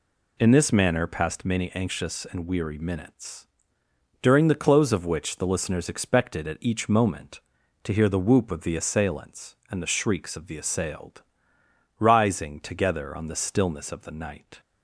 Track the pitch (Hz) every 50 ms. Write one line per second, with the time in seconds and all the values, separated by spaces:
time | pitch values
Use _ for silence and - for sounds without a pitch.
0 | _ _ _ _ _ _ _ _ 117 113 123 147 147 - - 101 95 90 82 82
1 | 85 85 - - 85 82 - - - 95 92 92 90 87 - 95 95 87 - -
2 | 90 85 - - - - - 92 82 85 92 87 82 78 76 73 80 85 87 78
3 | - - _ _ - - - - - _ _ _ _ _ _ _ _ _ _ _
4 | _ _ _ _ - 127 131 143 160 160 143 - - 151 143 147 156 123 113 90
5 | 87 85 82 76 - - - _ 95 90 92 90 - - 92 87 82 - - -
6 | - _ - 127 - - - - - - - - - 123 110 - - - 104 107
7 | 120 104 73 71 - - - - _ _ _ _ _ _ _ _ _ - 98 104
8 | 107 101 92 95 90 104 131 131 - - 87 80 - 90 82 80 - - - 107
9 | 104 95 78 69 - - _ - - - _ _ _ _ 104 92 85 - - -
10 | - 117 98 82 - - - 82 78 85 82 76 - - - - 82 78 69 -
11 | - - _ - _ _ _ _ _ _ _ _ _ _ _ _ _ _ _ _
12 | 107 110 117 113 107 104 90 - 82 73 73 73 - - 90 - 98 92 82 78
13 | 69 67 69 78 80 78 78 - - - _ 104 95 87 76 71 71 - - 69
14 | - 82 78 78 80 76 76 - _ _ - - _ _ _ _